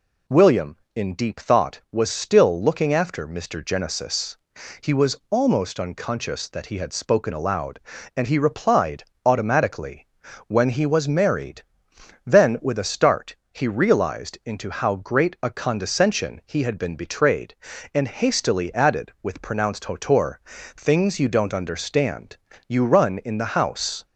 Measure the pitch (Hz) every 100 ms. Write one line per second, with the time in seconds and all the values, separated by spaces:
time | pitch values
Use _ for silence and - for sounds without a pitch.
0 | _ _ _ 139 196 110 73 - _ -
1 | 98 87 117 - - 120 87 - _ 110
2 | 110 - - 208 117 87 117 165 156 151
3 | 175 - 78 85 - 82 76 95 85 -
4 | - - - - _ - - - - 139
5 | 139 - _ 226 269 131 92 - 90 85
6 | - 117 - 73 - - - 98 80 -
7 | - 110 107 80 90 92 69 65 - -
8 | - - 120 151 139 - - 233 82 73
9 | - _ 123 127 107 135 117 - 69 73
10 | _ _ - - - 110 127 123 151 156
11 | 143 151 196 87 69 - _ _ _ _
12 | - - - 180 143 117 135 110 98 -
13 | 151 98 - - _ - 123 104 202 156
14 | 85 60 - - - 104 101 - 117 98
15 | 95 123 175 - 123 - 131 110 90 -
16 | 202 - 73 58 _ 151 123 104 90 78
17 | 80 - 147 80 58 _ - - - 143
18 | 135 - 254 - - 95 87 110 147 98
19 | - _ 101 - - 107 107 98 - 92
20 | - 135 73 - - - - - - 160
21 | 196 185 135 110 104 95 87 82 - 151
22 | 131 64 50 - _ - _ 123 120 180
23 | 120 95 120 107 113 180 104 - - -
24 | _